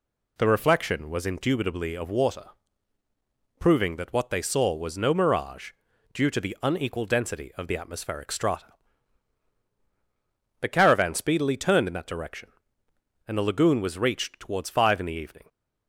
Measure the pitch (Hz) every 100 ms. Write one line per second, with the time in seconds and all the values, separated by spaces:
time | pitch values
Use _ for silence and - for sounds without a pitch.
0 | _ _ _ - 110 107 147 165 - 80
1 | 76 85 92 90 127 127 95 85 85 82
2 | 87 110 131 - - _ _ _ _ _
3 | _ _ _ _ _ _ 175 147 95 82
4 | 90 120 - 95 - 139 113 80 82 85
5 | 117 170 175 98 69 65 - _ _ _
6 | _ - 143 123 92 - 127 170 135 117
7 | 107 117 113 78 67 - 87 85 85 85
8 | - 73 71 - 107 90 - _ _ _
9 | _ _ _ _ _ _ _ _ _ _
10 | _ _ _ _ _ _ - 165 185 107
11 | 87 - - 160 139 131 - 190 92 85
12 | - 85 78 - - _ _ _ _ _
13 | _ _ - 107 104 101 165 131 95 87
14 | 123 107 - - - 98 - - 113 98
15 | 90 82 76 - - _ _ _